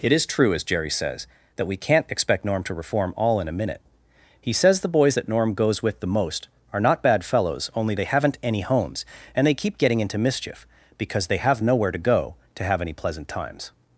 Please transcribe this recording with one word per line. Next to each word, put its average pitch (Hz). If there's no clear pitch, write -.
It 120
is 160
true, 117
as 78
Jerry 80
says, 69
that 90
we 95
can't -
expect -
Norm 98
to -
reform 90
all 110
in 85
a 80
minute. 98
He 123
says 190
the 196
boys 147
that -
Norm 113
goes 107
with 110
the -
most 95
are 101
not 131
bad 107
fellows, 85
only 110
they 95
haven't 139
any 110
homes, 92
and 131
they 151
keep 202
getting 117
into 104
mischief, -
because 101
they 98
have 117
nowhere 110
to 85
go 87
to -
have 92
any 85
pleasant 78
times. -